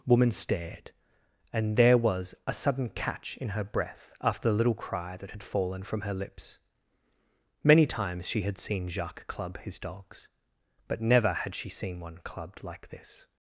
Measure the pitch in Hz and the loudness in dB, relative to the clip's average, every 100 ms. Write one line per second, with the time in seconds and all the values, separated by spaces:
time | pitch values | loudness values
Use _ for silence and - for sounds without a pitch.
0 | - 120 123 104 - 92 85 - - _ | 6 6 6 4 2 0 -2 -10 -16 _
1 | _ _ _ _ _ 113 107 107 120 123 | _ _ _ _ _ -2 0 6 8 8
2 | 113 92 90 - - - 147 131 120 - | 4 0 -4 -8 -6 0 0 0 -4 -4
3 | - - - - 113 101 104 104 87 - | -6 -6 -10 -6 -4 -4 -2 -2 -2 -8
4 | - - 120 - 117 107 117 110 - 92 | -20 -2 -2 2 2 4 4 2 -4 -6
5 | 87 92 98 107 - 101 92 92 95 110 | -6 -10 -12 -12 -4 0 0 -4 -4 -4
6 | 104 95 95 - - - _ _ _ _ | -2 -4 -4 -8 -12 -14 _ _ _ _
7 | _ _ _ _ _ _ 147 160 151 - | _ _ _ _ _ _ 6 6 6 0
8 | 95 90 - - 95 98 - 98 90 85 | -4 -4 -2 -2 -2 -2 -2 -2 -2 -4
9 | 85 - - - 90 90 - - 90 92 | -6 -8 -12 -8 -8 -8 -10 -8 -8 -10
10 | - - - _ _ _ _ _ _ 113 | -14 -18 -20 _ _ _ _ _ _ -2
11 | 113 123 107 85 101 - - - 98 90 | 4 6 4 0 -4 -6 -4 -4 -4 -6
12 | 85 85 - - 82 - 90 85 - - | -10 -10 -10 -8 -10 -10 -12 -12 -14 -16
13 | - - - _ | -14 -16 -18 _